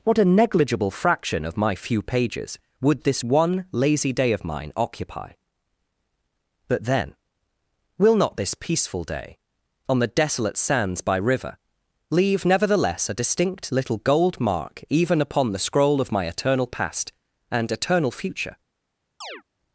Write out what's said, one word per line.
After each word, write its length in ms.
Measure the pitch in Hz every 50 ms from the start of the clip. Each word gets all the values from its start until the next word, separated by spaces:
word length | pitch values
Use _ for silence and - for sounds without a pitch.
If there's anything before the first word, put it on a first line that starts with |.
| _
What 140 | 220 214
a 80 | 220 208
negligible 640 | 180 180 202 233 220 - 175 147 123 120 92 104 98
fraction 560 | - - - 180 170 - - - - 85 76
of 120 | 82 -
my 180 | 104 104 110 95
few 260 | - - - 120 104
pages 560 | - - 127 123 123 113 - - 52 - - - _ _ _ _
would 220 | 123 139 151 123 -
this 200 | 143 131 -
one 440 | - 117 131 151 165 170 185 185 180 _
lazy 440 | - 117 131 151 151 143 - 139 123
day 180 | 127 131 123
of 140 | 107 95 -
mine 260 | 82 78 69 76 76 -
occupy! 580 | - 117 - - - - - - - - - - _ _ _ _ _ _ _ _ _ _ _ _ _ _ _ _ _ _ _ _ _ _ _ _ _ _ -
But 160 | 127 - 107
then, 320 | 120 135 123 78 67 - _ _ _ _ _ _ _ _ _ _ _ _ _ _ _ _ -
will 180 | 185 220 226
not 220 | 208 156 - - -
this 160 | 101 - -
peaceful 500 | _ - - 165 - - - - 90 85
day, 320 | - 80 69 - - - _ _ _ _ _ _ _ _ _ _ -
on 80 | 135 123
the 100 | 120 113
desolate 480 | _ 160 156 147 - - 113 101 -
sands 460 | - - - 147 127 107 92 90 90
by 160 | - 104 95 95
river, 400 | 98 120 131 120 - - - _ _ _ _ _ _ _ _ _ _ _
leave 360 | 151 170 196 196 196 185 -
nevertheless 640 | 180 185 190 208 190 208 185 123 87 87 - - -
a 40 | 104
distinct 580 | - 120 - - - 175 190 185 - - -
little 260 | 127 127 131 - 117 104
gold 420 | _ - 143 160 175 185 - -
mark 420 | 127 107 92 82 69 - _ - - _
even 320 | 135 160 175 156 180 156
upon 320 | 143 - - 147 135 113
the 60 | 95 95
scroll 420 | - - - 143 143 143 147 135
of 120 | 123 -
my 120 | 110 98 90
eternal 420 | 82 87 - - 131 135 131 127
past 460 | 117 - - 104 78 - - - - _ _ _ _ _ _ _ _
and 180 | - 117 113 113
eternal 420 | 113 - - - 180 180 151 123
future? 440 | - - - 190 - - - - - _ _ _ _ _ _ _ _ _ _ _ _ _ - - - - _ _ _ _ _ _